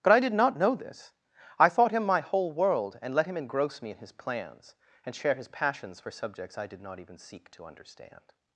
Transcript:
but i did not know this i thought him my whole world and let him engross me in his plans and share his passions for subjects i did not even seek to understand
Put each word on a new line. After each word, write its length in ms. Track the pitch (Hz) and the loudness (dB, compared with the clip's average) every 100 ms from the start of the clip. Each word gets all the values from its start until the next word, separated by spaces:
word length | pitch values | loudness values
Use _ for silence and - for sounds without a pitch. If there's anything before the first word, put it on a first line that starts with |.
but 100 | 185 | 8
i 60 | 233 | 6
did 140 | 254 | 6
not 240 | 214 254 156 | 2 2 4
know 180 | 196 | 0
this 380 | 240 - - - _ _ _ - - | 0 -8 -16 -20 _ _ _ -20 4
i 100 | 165 | 4
thought 220 | 196 233 | 6 4
him 120 | 226 | 4
my 180 | 202 185 | 2 0
whole 300 | - 190 175 | 2 -2 0
world 460 | 151 190 143 98 - | 0 2 2 -2 -6
and 120 | 123 | 0
let 140 | 135 165 | 0 0
him 100 | 180 | -4
engross 440 | 127 139 143 - | -4 -2 -2 -2
me 100 | 113 | -12
in 60 | 101 | -12
his 140 | 104 | -16
plans 640 | - - 120 82 60 - _ _ _ | -10 -6 -6 -8 -14 -20 _ _ _
and 100 | - | -14
share 200 | 117 151 | -4 -2
his 120 | 131 117 | -2 -6
passions 520 | - 147 139 101 90 | -4 -4 -4 -14 -12
for 120 | 110 | -14
subjects 460 | - 113 98 92 - | -10 -10 -10 -12 -10
i 100 | 104 | -10
did 140 | 92 | -12
not 180 | 98 92 | -14 -14
even 180 | 87 90 | -16 -20
seek 340 | - 95 - | -18 -20 -20
to 140 | - | -20
understand 680 | 82 76 - - 57 50 _ _ _ | -18 -18 -20 -20 -20 -20 _ _ _